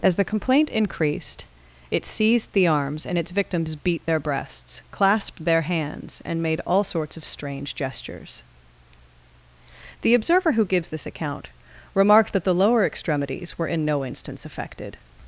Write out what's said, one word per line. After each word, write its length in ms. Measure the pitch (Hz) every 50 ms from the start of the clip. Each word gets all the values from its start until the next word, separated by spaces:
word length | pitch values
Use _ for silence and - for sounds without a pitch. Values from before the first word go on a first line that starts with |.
| -
As 120 | 190 175
the 100 | - 190
complaint 440 | - 214 208 - - 254 285 311 -
increased 760 | - 220 214 196 - - 165 147 151 175 - - - - - - - - - - - - - -
it 140 | - 170 -
seized 480 | - - - 214 214 233 233 - - -
the 140 | 196 180
arms, 360 | 170 156 147 139 139 147 156 -
and 140 | - 175
its 140 | 170 165 165
victims 420 | 175 202 196 - - 165 165 156 156
beat 320 | 147 - 180 170 - _
their 160 | - 160 156
breasts, 640 | 156 156 143 135 - - - - - - - - - -
clasped 540 | - - 196 190 208 220 - - - - 160
their 160 | 170 165 165
hands, 600 | 147 151 180 165 151 143 - - - 175 - - -
and 180 | - 170 165 165
made 160 | 160 160 156 -
all 160 | - 175 196 202
sorts 320 | - - 165 151 - -
of 80 | 165 -
strange 520 | - - - - 143 139 139 139 143 -
gestures. 680 | - 143 131 123 - - - 87 87 - - - - - - - - - - - _ - _ - - - - _ - _ - - - _ - - - - - - - - - - -
The 120 | - 226 233
observer 380 | 240 220 - 339 370 370 339
who 140 | 233 220 214
gives 240 | 180 190 180 170 -
this 180 | - 156 -
account 420 | - - - 160 143 139 113 - - - - - - - - - - -
remarked 400 | 196 196 202 208 220 214 -
that 120 | - 185 -
the 100 | 190 175
lower 320 | 175 190 214 247 233 202
extremities 720 | 156 - - - - 151 143 143 - 139 - - - - -
were 100 | 170 -
in 160 | 160 160 151
no 180 | 151 147 143
instance 440 | 135 127 - - - - - - -
affected. 500 | - - - - - - - - 101 - - - - - - -